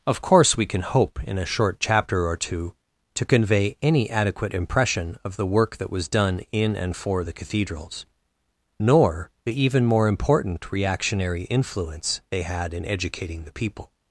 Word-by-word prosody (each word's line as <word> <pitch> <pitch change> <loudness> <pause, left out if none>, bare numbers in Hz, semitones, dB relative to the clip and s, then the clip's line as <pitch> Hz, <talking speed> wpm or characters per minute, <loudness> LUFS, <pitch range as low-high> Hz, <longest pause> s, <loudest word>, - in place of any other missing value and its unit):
Of - - +1
course 180 -9 +7
we 110 - +2
can 100 -1 -3
hope 85 - +1
in 95 - -5
a 95 - -3
short - - 0
chapter 105 -5 +2
or 85 0 -2
two 85 +1 -5 0.4
to - - -1
convey 105 -5 +3
any 145 -7 +3
adequate 105 -2 -1
impression 90 -1 0
of 100 -1 -9
the 105 - -2
work 110 +4 +1
that - - -7
was 90 -4 -4
done 95 -1 +1
in 110 -1 0
and 90 -2 -5
for 95 -2 -3
the 85 0 -9
Cathedrals, 85 -6 -6 0.7
nor 105 - +4
the 120 +3 -3
even 135 -2 +3
more 110 -2 +4
important 100 - 0
reactionary 95 -2 -1
influence 90 -11 -2
they 95 -2 -3
had 85 -1 -5
in 85 - -7
educating 90 -4 -5
the 75 - -18
people. 110 -4 -7
95 Hz, 170 wpm, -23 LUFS, 90-110 Hz, 0.7 s, course